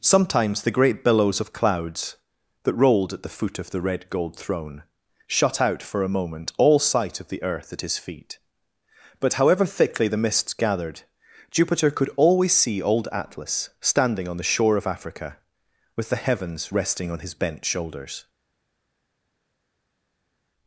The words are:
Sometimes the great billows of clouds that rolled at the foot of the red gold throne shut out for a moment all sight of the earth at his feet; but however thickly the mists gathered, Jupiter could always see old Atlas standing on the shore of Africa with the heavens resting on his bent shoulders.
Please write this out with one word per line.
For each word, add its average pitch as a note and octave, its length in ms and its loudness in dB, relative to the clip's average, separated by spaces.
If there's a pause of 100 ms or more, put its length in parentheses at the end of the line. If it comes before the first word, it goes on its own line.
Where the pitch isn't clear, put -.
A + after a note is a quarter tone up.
Sometimes A#2+ 600 2
the A#2 80 2
great B2 320 2
billows G#2+ 360 4
of - 140 -6
clouds E2+ 600 -2 (480)
that A#2+ 100 0
rolled A2+ 400 4
at - 80 -10
the - 80 -10
foot - 300 -6
of F2+ 100 -10
the F#2 120 -4
red F#2 280 -4
gold E2+ 260 -4
throne D2+ 460 -6 (460)
shut - 340 0
out G#2 220 0
for - 180 -4
a F#2+ 80 0
moment E2 480 -4
all C#3+ 220 6
sight G#2+ 400 -2
of - 80 -12
the - 160 -6
earth F2 280 -4
at E2+ 100 -10
his - 180 -6
feet; - 400 -14 (800)
but C3 140 2
however E3 300 4
thickly - 440 2
the G#2 100 0
mists - 380 -2
gathered, F2+ 480 -2 (480)
Jupiter D#3+ 400 2
could - 240 -2
always F3+ 360 4
see G#2 300 0
old G#2+ 300 0
Atlas - 580 -6 (100)
standing A2+ 480 0
on F2 100 -6
the E2 120 -4
shore A2 260 2
of G2 120 -2
Africa E2 500 -8 (580)
with - 140 -4
the B2+ 60 2
heavens F#2 580 -4
resting F#2 400 -2
on E2 80 -6
his F2+ 140 -12
bent D#2+ 320 -6
shoulders. D2+ 580 -6 (2500)